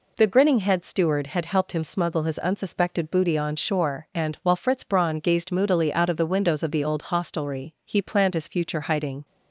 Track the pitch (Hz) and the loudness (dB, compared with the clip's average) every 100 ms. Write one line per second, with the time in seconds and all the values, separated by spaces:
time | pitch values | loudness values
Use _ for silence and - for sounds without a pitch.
0 | _ - 214 247 294 254 190 185 - - | _ 0 4 6 6 4 2 0 0 0
1 | 165 147 139 180 165 196 - 170 160 - | 2 2 -2 -4 0 0 0 -4 -4 -2
2 | 170 160 156 151 175 202 185 - 175 - | 0 0 -2 -2 -2 -2 -6 -2 -2 -2
3 | 160 185 175 151 151 151 - 190 156 139 | 0 0 2 0 -2 -4 -2 0 -2 -4
4 | - 175 156 - 180 180 - 269 - 190 | -8 -4 -4 -2 0 2 0 -2 0 0
5 | 170 156 175 170 - 180 196 175 160 - | 2 0 0 0 0 -2 2 2 2 0
6 | 175 160 160 190 185 156 156 151 147 151 | 0 0 0 2 0 0 0 0 0 -2
7 | - 175 175 160 147 135 147 _ _ 208 | -2 -4 -2 -4 -4 -6 -8 _ _ -2
8 | - 202 196 175 - 175 170 160 147 156 | 0 0 2 0 -2 -4 -2 -4 -2 -2
9 | 143 135 - _ _ | -2 -8 -12 _ _